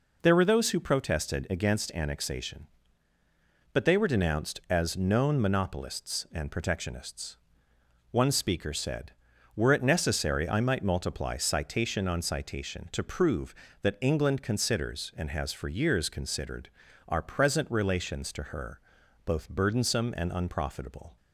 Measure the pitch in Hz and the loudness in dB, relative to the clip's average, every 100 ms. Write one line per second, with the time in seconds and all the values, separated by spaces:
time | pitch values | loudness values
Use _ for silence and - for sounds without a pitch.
0 | _ _ 170 170 180 226 226 170 - 135 | _ _ 6 8 8 6 4 0 2 0
1 | - 78 - 69 67 90 104 107 - 82 | 4 0 0 -4 -2 0 2 2 -2 -2
2 | 73 71 - 64 - 67 73 _ _ _ | -2 -2 -4 -6 -8 -12 -18 _ _ _
3 | _ _ _ _ _ _ _ 139 151 190 | _ _ _ _ _ _ _ 2 4 4
4 | 214 113 85 76 - - - 87 82 90 | 4 4 4 2 -4 -12 0 0 2 0
5 | 92 110 143 147 101 98 92 71 67 - | 2 4 2 2 2 0 -2 -6 -10 -12
6 | - - - 80 73 - 87 82 - 62 | -8 -8 -6 -6 -4 -4 -2 -4 -6 -10
7 | - - - - _ _ _ _ _ _ | -14 -14 -16 -16 _ _ _ _ _ _
8 | _ 117 135 135 - 85 76 73 - 60 | _ 2 4 2 0 -2 -2 -6 -6 -6
9 | 64 _ _ _ _ - 120 143 123 170 | -10 _ _ _ _ 0 4 4 4 2
10 | - - 76 71 82 104 127 131 98 90 | 2 0 0 0 0 0 0 0 0 0
11 | 104 - 67 60 - 78 76 - 117 - | -2 -4 -6 -2 -2 -2 -2 -2 -2 -2
12 | 92 85 - 69 - 69 - - - - | 0 0 -2 -4 -6 -8 -8 -12 -6 -6
13 | - - 175 92 65 - - _ 101 - | -6 2 2 2 -4 -14 -20 _ -2 2
14 | 131 151 143 135 - 104 - 107 64 58 | 2 4 2 2 -2 -2 0 0 -2 -6
15 | - - 76 73 69 - 76 85 165 104 | -12 -8 -6 -4 -4 -6 -6 -2 0 0
16 | - - 65 - 76 60 - _ - - | -2 -6 -6 -6 -6 -10 -12 _ -20 -20
17 | - 80 - - 139 151 135 113 98 90 | -4 -4 -2 2 2 2 0 0 2 0
18 | - 71 67 - 76 78 58 - _ _ | -2 -8 -8 -10 -8 -8 -10 -14 _ _
19 | _ _ - 80 - 82 98 117 120 120 | _ _ -2 -2 -2 2 2 4 2 0
20 | 120 - 87 87 87 - 71 - 67 71 | -2 -2 -2 0 -2 -2 -4 -6 -12 -12
21 | - _ _ | -18 _ _